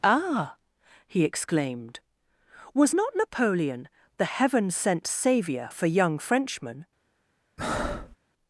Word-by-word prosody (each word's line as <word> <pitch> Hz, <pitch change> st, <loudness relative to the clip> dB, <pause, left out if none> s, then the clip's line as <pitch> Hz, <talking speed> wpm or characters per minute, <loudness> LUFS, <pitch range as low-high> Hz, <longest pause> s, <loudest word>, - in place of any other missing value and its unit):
Ah!" 330 Hz, +6 st, +3 dB, 0.5 s
he 180 Hz, -5 st, +1 dB
exclaimed," 130 Hz, -7 st, -2 dB, 0.7 s
was 290 Hz, +3 st, +5 dB
not 415 Hz, +6 st, +1 dB
Napoleon 175 Hz, -, 0 dB, 0.3 s
the -, -, +2 dB
heaven 250 Hz, -7 st, +2 dB
sent 175 Hz, 0 st, 0 dB
saviour 225 Hz, -, +1 dB
for 175 Hz, -, -2 dB
young 170 Hz, -2 st, +3 dB
Frenchmen 175 Hz, -, -2 dB
185 Hz, 90 wpm, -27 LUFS, -, 0.7 s, was